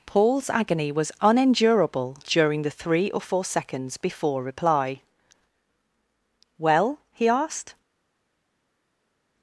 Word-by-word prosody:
Paul's 240 +6 +2
agony 170 -10 -1
was 155 +1 -2
unendurable 220 - +3
during 150 -2 +2
the 150 - -3
three 170 +6 -1
or 220 - -4
four 190 -1 -3
seconds 140 -7 -5
before 150 -7 -4
reply. 135 -1 -1 1.6
"Well?" 165 - +2
he 230 - 0
asked. 290 +7 -2
165 Hz, 95 wpm, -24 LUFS, 150-225 Hz, 1.6 s, unendurable